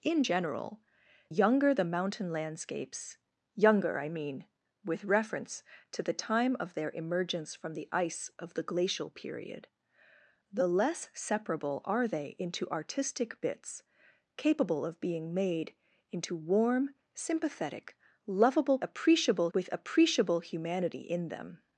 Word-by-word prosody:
In 310 Hz, -2 st, +4 dB
general, 180 Hz, -, 0 dB, 0.5 s
younger 255 Hz, -, +5 dB
the 190 Hz, -, +3 dB
mountain 180 Hz, +2 st, -2 dB
landscapes, 155 Hz, 0 st, -6 dB, 0.4 s
younger, 210 Hz, -3 st, +5 dB
I 145 Hz, +2 st, -4 dB
mean, 150 Hz, -4 st, -6 dB, 0.4 s
with 165 Hz, +4 st, -3 dB
reference 210 Hz, +3 st, 0 dB, 0.3 s
to -, -, -4 dB
the -, -, -2 dB
time 235 Hz, +3 st, +2 dB
of 175 Hz, -, -6 dB
their 150 Hz, -, -3 dB
emergence 175 Hz, -1 st, -2 dB
from 160 Hz, -1 st, -9 dB
the -, -, -8 dB
ice 175 Hz, -2 st, -1 dB
of 170 Hz, 0 st, -12 dB
the 160 Hz, -, -2 dB
glacial 175 Hz, +4 st, -1 dB
period, -, -, -11 dB, 0.8 s
the 180 Hz, -2 st, +2 dB
less 210 Hz, -, +1 dB
separable 165 Hz, -10 st, -2 dB
are 240 Hz, +1 st, +2 dB
they 150 Hz, -7 st, -5 dB
into 180 Hz, 0 st, -4 dB
artistic 250 Hz, -, -3 dB
bits -, -, -5 dB, 0.5 s
capable 275 Hz, -, +2 dB
of 165 Hz, +1 st, -7 dB
being 165 Hz, -1 st, -4 dB
made 180 Hz, -5 st, -1 dB, 0.4 s
into 180 Hz, -1 st, -4 dB
warm, 235 Hz, -, +2 dB, 0.2 s
sympathetic, 320 Hz, -4 st, -4 dB, 0.3 s
lovable 260 Hz, +7 st, +5 dB
appreciable 265 Hz, -, +4 dB
with 185 Hz, -2 st, +1 dB
appreciable 250 Hz, -, +4 dB
humanity 170 Hz, 0 st, -3 dB
in 170 Hz, 0 st, -3 dB
them. -, -, -11 dB
185 Hz, 125 wpm, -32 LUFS, 165-240 Hz, 0.8 s, younger